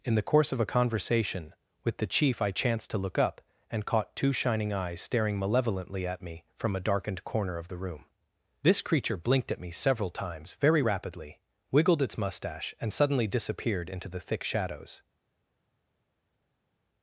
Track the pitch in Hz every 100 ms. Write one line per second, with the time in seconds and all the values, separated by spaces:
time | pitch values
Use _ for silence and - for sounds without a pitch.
0 | - 110 - 151 151 123 110 123 123 110
1 | - 117 104 90 80 _ _ _ 120 -
2 | 107 - 147 120 104 - 123 113 - 104
3 | 95 - 110 - _ _ _ 113 - 110
4 | - - 139 131 131 110 107 98 90 87
5 | - 120 107 101 98 120 120 95 90 95
6 | 90 90 87 82 _ - 110 95 92 101
7 | 104 92 - 113 95 85 82 90 92 78
8 | - _ _ _ _ _ 151 208 - 151
9 | - 95 113 135 - 98 87 - 135 117
10 | 95 - 92 80 76 - 143 160 117 98
11 | 92 85 76 - _ _ _ 139 165 160
12 | 135 - 98 - 87 78 - - 110 -
13 | 143 139 107 120 - 104 120 95 85 92
14 | 90 90 - 107 - 107 92 76 - -
15 | _ _ _ _ _ _ _ _ _ _
16 | _ _ _ _ _ _ _ _ _ _